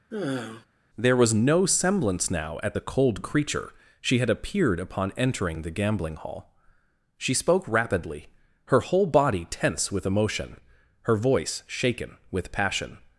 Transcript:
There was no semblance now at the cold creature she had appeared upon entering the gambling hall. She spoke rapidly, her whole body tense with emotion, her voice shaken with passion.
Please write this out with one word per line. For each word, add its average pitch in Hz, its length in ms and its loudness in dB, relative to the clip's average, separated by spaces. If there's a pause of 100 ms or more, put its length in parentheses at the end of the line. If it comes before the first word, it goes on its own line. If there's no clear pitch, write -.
(960)
There 123 200 4
was 117 180 6
no 147 320 4
semblance 160 640 0
now 80 320 -4
at - 140 -4
the 98 60 -2
cold 127 420 0
creature 110 500 -2 (280)
she 120 200 0
had 120 100 0
appeared 110 500 0
upon 95 360 -4
entering 92 460 -2
the 82 80 -6
gambling 85 460 -2
hall. - 380 -14 (640)
She 135 160 -2
spoke 180 340 2
rapidly, 90 600 -2 (380)
her 127 140 4
whole 185 260 2
body 139 380 2
tense - 480 -4
with 95 140 -2
emotion, 98 540 -2 (420)
her 113 140 2
voice 110 500 0
shaken - 520 -4 (120)
with - 220 -6
passion. 92 480 -4 (180)